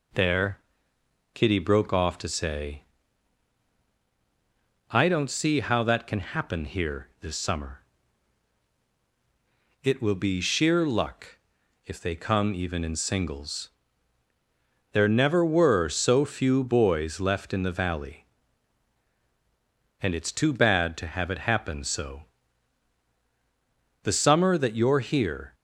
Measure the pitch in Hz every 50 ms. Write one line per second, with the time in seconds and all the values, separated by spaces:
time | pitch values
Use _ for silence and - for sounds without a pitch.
0 | _ _ _ - 95 90 87 92 98 101 98 - _ _ _ _ _ _ _ _
1 | _ _ _ _ _ _ _ - 123 113 104 95 82 98 104 107 104 - 101 92
2 | 90 87 - - - 90 - - 90 80 73 73 73 73 76 76 _ _ _ _
3 | _ _ _ _ _ _ _ _ _ _ _ _ _ _ _ _ _ _ _ _
4 | _ _ _ _ _ _ _ _ _ _ _ _ _ _ _ _ _ _ - 117
5 | 147 180 180 151 143 127 - - - 156 151 135 107 98 120 120 113 113 117 113
6 | - - 113 104 90 - - 160 151 - - 82 76 73 76 98 85 76 71 67
7 | 62 _ _ _ - 80 76 - - - 90 76 71 67 67 - _ _ _ _
8 | _ _ _ _ _ _ _ _ _ _ _ _ _ _ _ _ _ _ _ _
9 | _ _ _ _ _ _ _ _ _ _ _ _ _ _ _ _ - 135 131 -
10 | 113 104 101 87 90 98 95 90 90 - - - 156 160 170 175 165 147 113 101
11 | 80 69 - _ - - - _ _ _ _ _ _ _ _ _ _ - - -
12 | - 90 82 80 - - 110 104 104 104 101 90 90 85 87 85 85 80 80 78
13 | - - 101 95 92 80 71 69 73 76 - - - - _ _ _ _ _ _
14 | _ _ _ _ _ _ _ _ _ _ _ _ _ _ _ _ _ _ - 107
15 | 104 104 110 117 135 147 165 180 170 160 156 170 170 147 110 90 82 76 - -
16 | - - 123 135 147 - - - 131 131 131 135 131 123 120 123 113 95 85 78
17 | 78 80 78 - 92 95 98 95 - - - 95 92 92 87 - 92 90 82 76
18 | 71 65 69 - _ _ _ _ _ _ _ _ _ _ _ _ _ _ _ _
19 | _ _ _ _ _ _ _ _ _ _ _ _ _ _ _ _ _ _ _ _
20 | - 98 85 82 - - - - 151 156 139 104 120 110 98 90 85 85 82 -
21 | - 80 - 92 90 85 95 85 - - 117 104 - - 80 73 71 - - -
22 | 78 69 69 71 76 _ _ _ _ _ _ _ _ _ _ _ _ _ _ _
23 | _ _ _ _ _ _ _ _ _ _ _ _ _ _ _ _ _ _ _ _
24 | _ 113 92 - - 147 147 165 185 190 180 160 135 120 107 113 113 127 143 139
25 | 117 - 160 143 110 82 71 67 71 - _ _